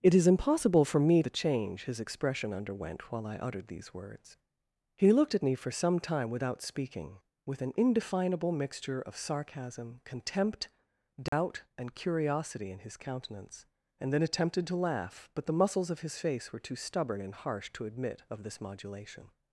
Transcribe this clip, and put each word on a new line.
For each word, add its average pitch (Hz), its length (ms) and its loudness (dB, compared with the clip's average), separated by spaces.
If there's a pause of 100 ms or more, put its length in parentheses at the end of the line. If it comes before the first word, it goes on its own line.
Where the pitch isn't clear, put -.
It 180 120 8
is 180 100 8
impossible 185 580 6
for 147 160 2
me 165 220 8
the 151 160 -2
change 107 480 0
his 117 160 -6
expression 113 540 -4
underwent 101 580 -8
while 113 140 -6
I 107 100 -8
uttered 104 300 -6
these - 260 -14
words. 98 460 -14 (580)
He 196 160 8
looked 294 220 6
at 185 100 2
me 131 140 2
for 127 160 -6
some 175 260 2
time 143 320 -2
without 123 320 -4
speaking, 98 580 -8 (240)
with 135 160 -6
an 131 160 -4
indefinable 185 760 2
mixture 139 500 -4
of - 140 -12
sarcasm, 123 880 -8
contempt, 196 640 -2 (520)
doubt, 151 440 -2 (160)
and 120 160 -8
curiosity 151 760 -2
in 95 100 -10
his 110 160 -14
countenance, 113 680 -10 (340)
and 135 140 0
then 147 80 4
attempted 165 460 0
to 180 80 -2
laugh, 160 580 -4
but - 140 -4
the 160 120 2
muscles 185 300 2
of 165 120 -4
his - 180 -8
face 139 320 -4
were - 80 -10
too - 160 -8
stubborn 120 440 -4
and 98 140 -8
harsh - 380 -6
to 117 140 -8
admit 113 440 -6
of 104 140 -10
this 104 180 -10
modulation. 101 720 -12 (200)